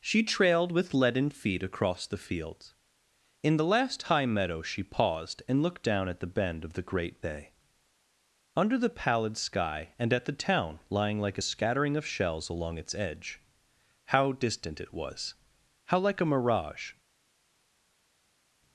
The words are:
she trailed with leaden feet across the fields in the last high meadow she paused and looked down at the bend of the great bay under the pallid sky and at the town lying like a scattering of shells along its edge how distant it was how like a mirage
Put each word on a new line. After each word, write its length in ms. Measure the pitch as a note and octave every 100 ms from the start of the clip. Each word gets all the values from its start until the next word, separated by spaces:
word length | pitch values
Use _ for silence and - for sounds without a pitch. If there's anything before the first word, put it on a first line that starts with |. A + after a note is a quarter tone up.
she 200 | - G#3+
trailed 480 | A3 - F#3 E3+ F3+
with 240 | E3+ F3+
leaden 340 | C3+ B2 B2+ C#3+
feet 320 | - A2 F2+
across 460 | F#2 - G2 F2 -
the 100 | G2+
fields 560 | - F2 D#2 E2+ - _ _ _ _ _ _ _
in 140 | D3+ D#3
the 80 |
last 380 | D#3+ A3 C4 -
high 220 | - D#3
meadow 380 | C3 G#2+ F#2 E2
she 200 | - -
paused 600 | F#2+ - G#2+ D#2+ E2 - -
and 140 | C3+
looked 220 | E3+ F3
down 260 | A#2 G2+ F#2+
at 100 | F2
the 80 | F2
bend 380 | G2 F#2 E2
of 80 | E2
the 80 | F2
great 400 | F2 F#2 E2+ -
bay 340 | E2 D2+ - _ _ _ _ _ _ _ _ _ _
under 220 | - G#3 B3+
the 120 | A#3
pallid 480 | - C3+ A#2 A2 G#2+
sky 560 | - G2 E2 D#2 E2 -
and 140 | A#2+
at 120 | B2
the 80 | -
town 480 | C#3+ - F3+ E2+ D#2 _
lying 320 | G2+ G#2 G#2+
like 180 | G2+ G2
a 40 |
scattering 540 | - - G#2+ C3 D3
of 100 | D3
shells 440 | D3 - F#2 D#2+ -
along 300 | E2+ E2 E2
its 160 | -
edge 460 | F2 F#2+ D#2 - - _ _ _ _ _ _
how 280 | - C#3 C#3
distant 480 | C3 A#2 - E2 D#2+
it 140 | -
was 400 | D#2+ C#2 C#2+ - - _ _ _ _ -
how 120 | F#3
like 240 | G3+ G3
a 40 | E3
mirage 680 | C#3 A#2+ G#2+ D2+ - - - _ _ _ _ _ _ _ _ _ _ _ _ _ _ _ _ _